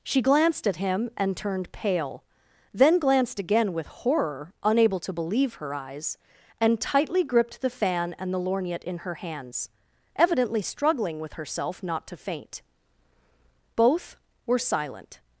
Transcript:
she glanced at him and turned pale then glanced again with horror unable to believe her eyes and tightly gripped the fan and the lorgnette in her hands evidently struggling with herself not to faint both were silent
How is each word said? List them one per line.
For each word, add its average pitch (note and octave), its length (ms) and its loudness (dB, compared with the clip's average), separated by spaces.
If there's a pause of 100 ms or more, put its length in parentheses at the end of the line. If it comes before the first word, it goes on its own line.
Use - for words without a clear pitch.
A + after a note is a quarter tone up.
she - 180 0
glanced D4 460 2
at F3 100 0
him G3 380 0
and G3 220 0
turned F#3+ 340 -4
pale E3+ 520 -2 (500)
then D4+ 260 6
glanced C4+ 400 2
again G3+ 340 2
with E3 140 -4
horror D#3+ 680 -2 (100)
unable G#3+ 360 4
to F#3 140 -6
believe F#3+ 420 0
her C#3+ 180 -6
eyes C#3 440 -8 (420)
and A3+ 220 4
tightly C#4+ 420 2
gripped A#3+ 380 0
the B3+ 80 0
fan F3+ 500 -2
and F#3 140 -2
the F#3 60 0
lorgnette F#3 440 -2
in F3+ 160 -6
her F3 160 -8
hands D3 540 -8 (460)
evidently B3 460 2
struggling A3+ 580 -2
with D#3 140 -8
herself D#3 480 -6
not E3+ 260 -4
to F3 100 -12
faint - 440 -10 (1120)
both B3+ 420 2 (280)
were A#3+ 140 0
silent D3 640 -6 (180)